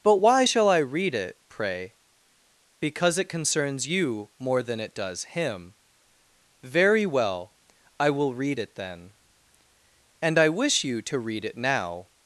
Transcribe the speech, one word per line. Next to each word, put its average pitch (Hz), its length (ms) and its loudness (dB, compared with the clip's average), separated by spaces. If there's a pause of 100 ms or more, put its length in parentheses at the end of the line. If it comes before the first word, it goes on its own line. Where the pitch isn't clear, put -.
But 208 140 6
why 247 300 4
shall 220 260 4
I 180 80 6
read 151 360 -2
it, 95 260 -6 (100)
pray?"" 92 440 -6 (840)
Because 165 380 0
it 185 120 -4
concerns 143 580 -2
you 135 500 -2
more 127 240 0
than 117 180 -6
it - 140 -8
does 92 320 -6
him."" 101 480 -6 (880)
Very 190 440 4
well; 104 480 -2 (460)
I 147 100 4
will 143 240 0
read 135 260 -4
it 101 160 -8
then."" 92 380 -12 (1080)
And 160 180 2
I 156 100 6
wish 233 360 0
you 120 180 -4
to 143 160 -6
read 110 260 -6
it - 120 -8
now. 98 520 -4 (160)